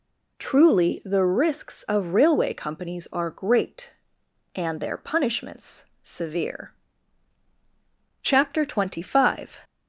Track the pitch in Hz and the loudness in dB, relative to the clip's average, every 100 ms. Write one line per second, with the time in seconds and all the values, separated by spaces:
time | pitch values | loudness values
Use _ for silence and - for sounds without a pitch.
0 | _ _ _ _ - 277 330 196 175 - | _ _ _ _ 0 6 6 6 2 0
1 | 190 196 185 190 320 277 - - - 208 | -2 0 2 2 0 -2 -6 -8 -2 -2
2 | 175 190 311 269 143 - - 160 170 180 | 0 4 4 4 0 -2 -8 -6 -8 -8
3 | - 175 170 165 190 240 - - - _ | -6 -6 -6 -6 0 2 0 -10 -18 _
4 | _ _ _ _ _ - 165 160 - - | _ _ _ _ _ -6 -4 -4 -6 -8
5 | - 330 262 - - - - - - _ | -4 -2 0 -2 -8 -12 -10 -10 -12 _
6 | - - 165 165 151 - - _ _ _ | -8 -6 -4 -4 -4 -6 -14 _ _ _
7 | _ _ _ _ _ _ _ _ _ _ | _ _ _ _ _ _ _ _ _ _
8 | _ _ - 269 302 320 294 - 196 - | _ _ 0 0 2 -2 -2 -2 -4 -6
9 | 180 - - - - - - _ | 0 2 2 -2 -12 -18 -20 _